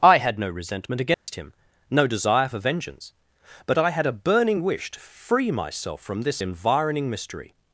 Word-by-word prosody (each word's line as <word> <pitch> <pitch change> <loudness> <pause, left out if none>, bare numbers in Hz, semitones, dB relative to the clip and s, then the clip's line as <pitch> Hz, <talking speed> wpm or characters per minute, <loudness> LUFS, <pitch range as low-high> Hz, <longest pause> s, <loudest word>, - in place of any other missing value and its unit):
I 185 +1 +12
had 120 -3 -1
no 100 -2 -2
resentment 95 +7 -6
against 150 +7 -1
him, - - -13 0.4
no 145 +1 +5
desire 115 +3 +2
for 115 - -7
vengeance. 130 - -4 0.5
But - - +2
I 165 +2 +4
had 160 -3 0
a 125 -4 -2
burning 210 - +3
wish 195 - -2
to - - -12
free 245 -2 -1
myself - - -5
from 105 +2 -6
this 145 -6 -2
environing 135 - 0
mystery. 105 -4 -9
130 Hz, 180 wpm, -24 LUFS, 105-165 Hz, 0.5 s, I